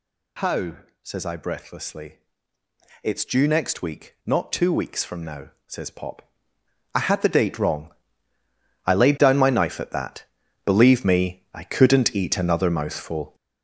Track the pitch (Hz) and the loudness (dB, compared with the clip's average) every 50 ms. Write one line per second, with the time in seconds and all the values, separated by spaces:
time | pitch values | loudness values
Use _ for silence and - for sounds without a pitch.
0 | _ _ _ _ _ _ _ - - 180 165 120 95 85 78 - - _ _ _ | _ _ _ _ _ _ _ -6 -4 -2 -2 -2 -4 -4 -8 -12 -20 _ _ _
1 | _ - - 95 85 90 85 82 - 90 82 73 - - - 87 - - - 80 | _ -10 -10 -8 -6 -6 -8 -6 -6 -6 -6 -6 -10 -16 -16 -14 -14 -12 -12 -12
2 | 76 76 - _ _ _ _ _ _ _ _ _ _ _ _ _ _ _ - - | -14 -14 -18 _ _ _ _ _ _ _ _ _ _ _ _ _ _ _ -20 -6
3 | - 113 101 - - - - 131 139 147 151 160 - - - - - 82 76 - | -4 -4 -4 -4 -6 -2 0 0 2 2 0 0 -2 -4 -8 -6 -6 -8 -8 -10
4 | - - _ _ _ 107 127 170 - - - - 175 185 170 117 87 - - - | -16 -20 _ _ _ -2 -2 -2 -2 -4 -2 -2 0 0 0 0 -2 -4 -6 -10
5 | - - 92 85 82 80 73 71 67 69 _ _ _ _ - - 78 - _ - | -8 -8 -8 -10 -8 -10 -10 -12 -14 -16 _ _ _ _ -12 -12 -12 -12 _ -12
6 | - 69 - - _ _ _ _ _ _ _ _ _ _ _ _ _ _ _ 127 | -12 -12 -12 -14 _ _ _ _ _ _ _ _ _ _ _ _ _ _ _ -4
7 | - - 196 202 - 185 - 147 113 104 - - 107 87 78 73 76 - _ _ | 0 0 -2 0 0 2 2 2 2 2 -2 -2 -2 -2 -2 -4 -8 -16 _ _
8 | _ _ _ _ _ _ _ _ _ _ _ _ _ _ _ _ _ - 92 98 | _ _ _ _ _ _ _ _ _ _ _ _ _ _ _ _ _ 0 4 4
9 | 117 143 143 - 143 135 135 143 135 135 131 110 87 80 - - - - - 73 | 4 4 6 6 4 4 6 4 2 2 2 2 0 0 -2 -8 -10 -6 -6 -8
10 | 65 52 - - - _ _ _ _ _ _ _ _ - 95 104 120 131 127 120 | -8 -8 -12 -18 -20 _ _ _ _ _ _ _ _ 0 4 6 6 6 6 4
11 | - 95 92 90 90 90 87 _ _ _ - - - _ - - 135 123 131 135 | 4 2 2 2 0 -2 -6 _ _ _ -18 -18 -14 _ 4 4 6 6 6 4
12 | 117 - - 101 92 - - 98 87 87 85 82 92 87 85 78 73 76 - - | 2 0 0 -2 -2 -2 -2 -2 0 0 0 2 0 0 0 -2 -4 -6 -8 -12
13 | - - 82 78 73 - _ _ _ _ _ _ | -10 -8 -8 -8 -8 -10 _ _ _ _ _ _